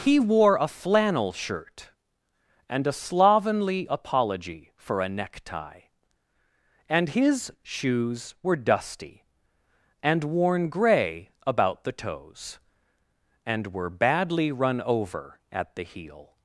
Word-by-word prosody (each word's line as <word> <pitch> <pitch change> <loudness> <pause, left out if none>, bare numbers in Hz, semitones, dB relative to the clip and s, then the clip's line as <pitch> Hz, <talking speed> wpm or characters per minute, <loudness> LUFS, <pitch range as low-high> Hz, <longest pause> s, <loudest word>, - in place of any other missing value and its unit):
He 285 +1 +6
wore 220 -4 +6
a 150 - +1
flannel 185 - +1
shirt - - -9 0.8
and 135 +3 -2
a 145 - +1
slovenly 195 +3 +3
apology 95 - -3
for 95 - -3
a 95 - -3
necktie, 100 +1 -10 1.1
and 165 +1 +2
his 265 - +1
shoes 120 -2 -3
were 180 -2 +1
dusty 120 - -2 0.8
and 155 +1 +2
worn 175 +2 +1
gray 175 - +2 0.2
about - - +1
the - - -5
toes - - -11 0.9
and 110 -2 -3
were 90 -2 -6
badly 160 - +1
run 130 -2 -1
over 110 -6 -4
at - - -7
the 90 - -7
heel. 75 -4 -18
145 Hz, 115 wpm, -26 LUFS, -, 1.1 s, He